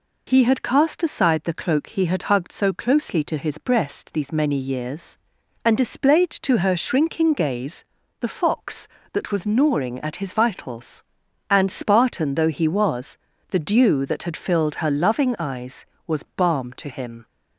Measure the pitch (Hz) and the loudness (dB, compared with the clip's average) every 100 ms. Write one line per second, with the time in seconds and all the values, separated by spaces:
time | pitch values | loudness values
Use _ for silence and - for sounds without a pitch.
0 | _ _ - 262 233 262 - 262 320 - | _ _ 2 4 4 2 2 2 2 0
1 | 320 - 175 160 - 170 - 151 - - | -4 2 2 2 -2 -4 0 -2 -2 -2
2 | 175 180 - 202 175 - 196 190 - 294 | 0 -2 2 0 0 -2 -2 -2 0 0
3 | - 170 147 151 160 - - 247 143 - | 2 -2 -2 -2 -4 -4 0 0 0 -6
4 | - 160 139 156 151 143 131 131 123 151 | -6 -6 -2 -2 0 0 -2 -4 -4 -8
5 | - - _ _ _ _ - 220 247 - | -12 -20 _ _ _ _ 0 2 0 2
6 | 269 311 359 - - 240 190 175 - 262 | 4 4 2 -2 0 2 2 0 0 0
7 | 320 - 330 294 151 123 131 - _ _ | 0 2 0 2 0 -2 -6 -10 _ _
8 | _ _ 233 - 330 - - - - _ | _ _ -8 -2 -2 -2 -6 -12 -12 _
9 | _ - - 202 208 220 302 190 127 123 | _ -6 -2 -4 0 2 4 2 -2 -4
10 | 156 - 196 - 233 - - 117 - - | -6 -6 -4 0 0 0 -10 -10 -10 -14
11 | _ _ _ _ _ 196 190 - - 208 | _ _ _ _ _ 2 2 -2 4 4
12 | 247 - 147 139 160 156 160 190 202 123 | 4 0 -2 2 0 2 0 2 0 -2
13 | 127 - _ _ _ 185 147 214 247 139 | -8 -14 _ _ _ -4 2 4 4 4
14 | 135 156 - 160 - 170 156 - 156 143 | 0 -4 -4 -6 -2 0 0 -2 -2 2
15 | 180 226 254 240 151 127 123 - - _ | 2 2 0 -2 -4 -6 -8 -12 -14 _
16 | - 156 - - 180 151 123 123 143 - | -6 -6 -6 -2 0 0 -4 -10 -10 -8
17 | 123 117 110 _ _ | -8 -10 -18 _ _